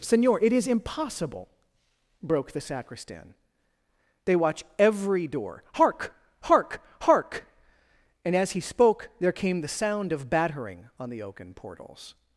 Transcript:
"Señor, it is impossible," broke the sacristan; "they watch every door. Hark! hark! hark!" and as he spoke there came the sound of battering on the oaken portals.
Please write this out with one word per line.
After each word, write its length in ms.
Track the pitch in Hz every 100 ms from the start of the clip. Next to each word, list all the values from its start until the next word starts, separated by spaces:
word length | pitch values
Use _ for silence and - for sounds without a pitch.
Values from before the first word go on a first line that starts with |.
"Señor, 380 | - 233 247 190
it 100 | 220
is 160 | 247 233
impossible," 800 | 226 - - 294 - 156 98 92 _ _ _ _ _ _ _
broke 300 | 160 156 131
the 100 | 147
sacristan; 760 | - 135 - 120 - 87 85 _ _ _ _ _ _ _ _ _ -
"they 100 | 180
watch 280 | 160 151 - -
every 480 | 208 202 196 190 160
door. 360 | 143 98 - _
Hark! 420 | - 311 - - _ _ _
hark! 400 | - 311 - - _ _
hark!" 460 | - 285 - - - _ _ _ _ _ _ _
and 120 | 175
as 160 | 180 190
he 80 | 185
spoke 500 | - - 233 214 - _
there 120 | 175
came 300 | 175 190 180
the 60 | 147
sound 440 | - 214 208 190
of 180 | 156 131
battering 600 | 160 165 143 110 87 110 _
on 100 | 123
the 120 | 120
oaken 320 | 101 95 90
portals. 640 | - 101 85 - - - _ _